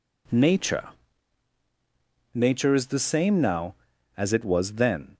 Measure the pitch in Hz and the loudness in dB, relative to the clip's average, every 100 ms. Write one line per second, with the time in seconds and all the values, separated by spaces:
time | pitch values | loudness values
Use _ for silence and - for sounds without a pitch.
0 | _ _ - 120 147 185 - 73 - - | _ _ -2 2 4 2 -2 -6 -8 -20
1 | _ _ _ _ _ _ _ _ _ _ | _ _ _ _ _ _ _ _ _ _
2 | _ _ _ 123 123 131 139 139 127 139 | _ _ _ 0 0 2 2 2 0 -4
3 | - 156 190 196 117 85 87 - _ _ | -2 -2 0 2 0 -2 -6 -14 _ _
4 | _ - 98 110 113 90 95 107 123 82 | _ -8 -2 -2 0 0 -2 -2 -2 -2
5 | 69 | -8